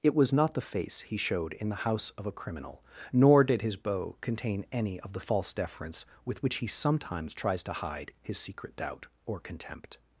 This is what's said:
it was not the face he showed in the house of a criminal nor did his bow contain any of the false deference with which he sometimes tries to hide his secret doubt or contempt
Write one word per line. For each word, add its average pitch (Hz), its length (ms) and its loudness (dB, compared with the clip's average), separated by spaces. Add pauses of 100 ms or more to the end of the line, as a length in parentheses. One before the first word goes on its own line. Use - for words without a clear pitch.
it 147 120 6
was 139 180 6
not 151 220 4
the 131 60 0
face - 400 -4
he - 160 -6
showed 85 360 -2
in 107 160 -4
the 107 60 -2
house 110 420 0
of 101 80 -8
a 101 60 -2
criminal 71 520 -10 (300)
nor 139 300 10
did 131 180 2
his 107 160 -2
bow 92 420 -4
contain 107 520 -4
any 107 300 -2
of 98 120 -10
the 101 60 -6
false 98 340 -2
deference - 540 -8 (180)
with - 160 -6
which 131 140 0
he 117 120 -4
sometimes 90 680 0
tries 95 280 -2
to 95 100 -4
hide 76 460 -6
his - 200 -2
secret - 360 -6
doubt - 300 -6 (220)
or 85 120 -6
contempt - 600 -14 (200)